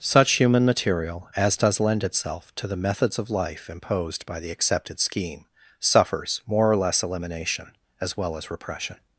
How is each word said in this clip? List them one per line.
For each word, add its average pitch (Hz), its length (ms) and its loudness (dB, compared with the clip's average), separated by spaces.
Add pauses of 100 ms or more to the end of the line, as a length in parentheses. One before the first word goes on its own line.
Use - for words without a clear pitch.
Such - 340 6
human 123 280 6
material 87 680 0
as 101 200 2
does 104 240 2
lend 107 240 2
itself 85 520 -6
to - 100 -8
the 98 100 -4
methods 98 440 0
of 110 100 -8
life 87 400 -4
imposed 85 560 -4
by 85 140 -8
the 82 100 -8
accepted - 500 -2
scheme 87 460 -4 (340)
suffers - 680 2
more 110 240 4
or 107 40 4
less 92 280 0
elimination 87 720 -6 (260)
as 95 160 -4
well 85 220 -2
as - 120 -12
repression. - 460 -8 (220)